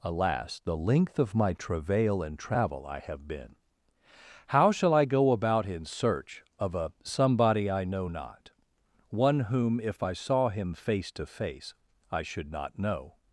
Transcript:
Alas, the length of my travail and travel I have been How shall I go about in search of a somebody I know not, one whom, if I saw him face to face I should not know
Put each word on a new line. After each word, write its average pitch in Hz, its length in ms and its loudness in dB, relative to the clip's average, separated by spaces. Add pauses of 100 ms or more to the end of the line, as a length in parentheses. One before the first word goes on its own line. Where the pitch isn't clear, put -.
Alas, 85 600 -2
the 82 140 -2
length 131 420 2
of 117 160 -2
my 104 180 4
travail 98 680 0
and 76 160 -8
travel 80 460 -4
I 71 140 -8
have 71 280 -12
been 69 280 -10 (920)
How 160 240 6
shall 180 220 4
I 151 120 6
go 135 260 6
about 110 340 2
in 87 200 -6
search - 580 -4 (160)
of 95 160 -2
a 82 160 -2 (120)
somebody 113 680 2
I 95 160 0
know 92 220 -4
not, 80 460 -10 (580)
one 139 320 2
whom, 120 380 0
if 110 220 -4
I 92 120 -2
saw 131 360 0
him 95 240 -4
face 98 400 -4
to 76 120 -8
face - 480 -10 (380)
I 80 120 -4
should 76 280 -10
not 73 280 -10
know 87 360 -4 (180)